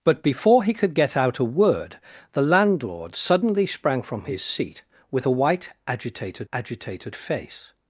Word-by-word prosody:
But 160 -2 +3
before 210 - +5
he 230 +3 +1
could 200 -6 0
get 150 -2 +2
out 130 -2 +2
a - - 0
word, 170 - +2 0.4
the 140 - +1
landlord 140 - +2
suddenly 200 +2 +3
sprang 130 -7 -1
from 110 -7 -9
his - - -5
seat - - -4 0.3
with 130 -1 -2
a 130 - +3
white, 145 +8 +1 0.2
agitated 120 -7 -7
agitated - - -8
face. - - -8
145 Hz, 160 wpm, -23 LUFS, 125-190 Hz, 0.4 s, before